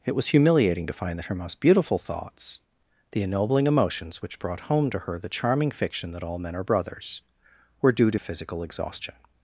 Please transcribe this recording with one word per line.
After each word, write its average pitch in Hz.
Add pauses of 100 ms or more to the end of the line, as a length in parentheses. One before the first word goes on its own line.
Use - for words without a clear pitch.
It 117
was 123
humiliating 127
to -
find 87
that 87
her 98
most 87
beautiful 170
thoughts, - (520)
the 107
ennobling 107
emotions 113
which -
brought 87
home 151
to 98
her 87
the 104
charming 135
fiction -
that 85
all 85
men 87
are 92
brothers, - (600)
were 131
due 110
to 107
physical 85
exhaustion. - (300)